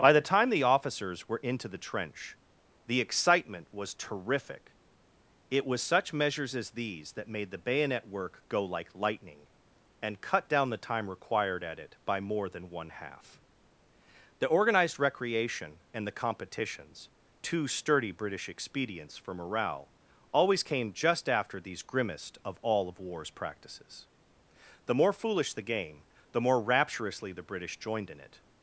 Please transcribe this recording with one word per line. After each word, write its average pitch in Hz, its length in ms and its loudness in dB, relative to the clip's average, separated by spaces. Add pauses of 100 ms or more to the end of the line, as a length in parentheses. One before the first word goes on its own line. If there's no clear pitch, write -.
By 139 120 12
the 151 80 10
time 202 280 4
the 180 140 4
officers 123 640 2
were 113 80 0
into 123 300 -4
the 92 100 -8
trench, - 580 -6 (520)
the 127 140 2
excitement 113 720 2
was 101 220 -6
terrific. - 800 -4 (760)
It 135 120 2
was 127 200 0
such 180 280 2
measures 147 440 0
as 117 160 -4
these 101 400 -8
that 104 160 -10
made 104 240 -6
the 95 80 -8
bayonet 127 480 0
work 95 420 -8
go 104 160 2
like 87 300 -6
lightning, 92 540 -4 (520)
and 107 180 -4
cut - 300 0
down 139 220 4
the - 60 -2
time 113 300 -2
required 95 560 0
at 80 140 -6
it 78 260 -16
by 98 160 0
more 101 300 -2
than 87 220 -12
one 82 180 -8
half. - 540 -16 (960)
The 135 80 2
organized 190 500 4
recreation 117 840 -2 (100)
and 107 140 -2
the 104 100 -8
competitions, - 920 -6 (340)
two 160 240 0
sturdy 127 440 2
British 98 380 -6
expedients 92 680 -8
for - 180 -10
morale, 87 560 -4 (420)
always 185 300 6
came 120 320 -2
just 165 340 2
after 107 320 0
these 87 240 -10
grimmest 110 600 -4
of 95 160 -6
all 104 260 2
of 90 140 -12
war's 87 300 -8
practices. - 760 -12 (800)
The 123 100 2
more 170 160 6
foolish 190 420 0
the 107 180 -6
game, 80 340 -4 (260)
the 120 80 0
more 123 220 6
rapturously 110 720 0
the 87 100 -12
British 87 360 -8
joined 110 300 -4
in 73 120 -16
it. - 180 -20 (240)